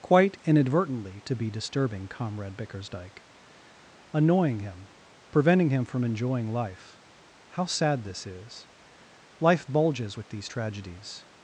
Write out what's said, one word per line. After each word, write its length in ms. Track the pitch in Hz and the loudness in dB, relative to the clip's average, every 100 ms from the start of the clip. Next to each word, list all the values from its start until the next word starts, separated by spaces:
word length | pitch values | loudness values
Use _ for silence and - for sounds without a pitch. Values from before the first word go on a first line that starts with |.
Quite 380 | - 180 196 - | 6 6 6 0
inadvertently 760 | - 156 131 156 175 127 95 98 | 4 4 6 2 0 -4 -8 -14
to 100 | - | -8
be 140 | 120 110 | -4 -4
disturbing 580 | 107 - 139 135 101 95 | -6 -6 -2 -2 -4 -10
Comrade 500 | - 117 104 98 95 | -8 -8 -6 -10 -10
Bickersdyke, 680 | 110 101 98 95 92 - - - - - - - - - - | -10 -10 -12 -14 -14 -20 -20 -20 -20 -20 -20 -20 -20 -20 -6
annoying 480 | 156 156 185 160 110 | 2 4 4 2 -2
him, 300 | 101 92 98 - - - - | -6 -10 -18 -20 -20 -20 0
preventing 400 | 151 143 180 160 | 2 6 6 4
him 160 | 131 | 2
from 180 | 120 131 | 0 0
enjoying 480 | 120 110 123 127 110 | 0 0 -2 -2 -2
life. 480 | 117 110 92 - - - - - - - | -2 -4 -8 -20 -20 -20 -20 -20 -20 -10
How 160 | - | -6
sad 380 | 180 - 151 139 | -4 0 0 0
this 220 | 104 90 | -4 -10
is. 420 | 101 92 110 - - - - - - - - - | -12 -14 -16 -20 -20 -20 -20 -20 -20 -20 -20 2
Life 260 | 160 175 - | 4 4 2
bulges 500 | 143 160 127 107 | 2 2 0 -6
with 140 | 113 - | -8 -10
these 200 | 107 - | -10 -8
tragedies.' 760 | 127 110 101 98 87 107 - - - | -6 -6 -6 -10 -14 -14 -18 -20 -20